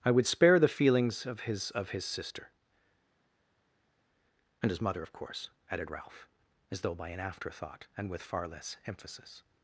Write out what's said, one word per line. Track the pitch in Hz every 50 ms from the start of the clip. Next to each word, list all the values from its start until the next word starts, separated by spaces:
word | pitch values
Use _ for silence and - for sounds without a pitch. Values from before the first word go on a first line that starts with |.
| -
I | 123
would | 120 127 123
spare | - - - 170 170 180
the | 175 156
feelings | 139 - - 147 135 127 127 123 120 110 - -
of | 127 120 107
his | - 123 107 95 - -
of | - 113 98 -
his | - 95 -
sister. | - - - 82 - - - - - _ _ _ _ _ _ _ _ _ _ _ _ _ _ _ _ _ _ _ _ _ _ _ _ _ _ _ _ _ _ _ _ _ _ _ _ _ _ _ _ _ _
And | - 110
his | 87 85
mother | 110 101 90 87
of | 80 - -
course,' | - - - - - - - _ _ _ _
added | 92 85 85 78
Ralph, | 73 76 - - - - - _ _ _ _ _ _ _ _ _
as | 98 95
though | - 98 85
by | 82 87 85
an | 85 92
afterthought, | 92 95 90 - - 82 - - 85 76 - - - _ _
and | - 101 98
with | 90 85 -
far | - - 90 87
less | 82 82 - - - - - _
emphasis. | - 101 - - - - - - - - - _ _ _ _